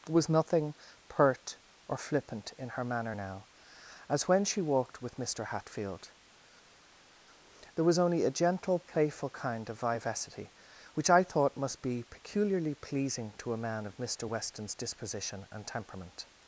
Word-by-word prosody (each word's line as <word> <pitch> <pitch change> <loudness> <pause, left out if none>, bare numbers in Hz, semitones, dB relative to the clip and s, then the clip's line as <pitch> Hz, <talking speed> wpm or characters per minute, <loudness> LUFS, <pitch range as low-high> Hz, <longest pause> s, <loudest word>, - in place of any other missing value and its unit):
There 160 - -3
was 165 -1 +6
nothing 160 -1 +4 0.4
pert 140 -4 +4 0.3
or - - -2
flippant 105 - -3
in 130 -2 -8
her 125 +2 -4
manner 120 -2 -2
now, 100 -1 -8 0.6
as 145 +4 +1
when 190 +2 +7
she 200 0 +2
walked 135 -6 +1
with 120 0 -9
Mister 125 -2 -2
Hatfield, 95 -5 -7 1.6
there 165 - +2
was 175 0 +7
only 175 -2 +4
a 135 - +1
gentle, 180 +1 +3
playful 150 -5 0
kind 115 -4 -5
of 115 -1 -8
vivacity, 115 -1 -2 0.4
which 155 +2 +2
I 175 +1 +11
thought 145 -6 +2
must 135 -2 -3
be 125 -2 -2
peculiarly 185 - -1
pleasing 130 -7 -3
to 120 +1 -5
a - - -3
man 110 -2 -4
of 100 +3 -12
Mister 120 -1 -2
Weston's 110 -3 -4
disposition 100 +3 -5
and 105 -2 -11
temperament. 95 -6 -9
130 Hz, 155 wpm, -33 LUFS, 110-160 Hz, 1.6 s, I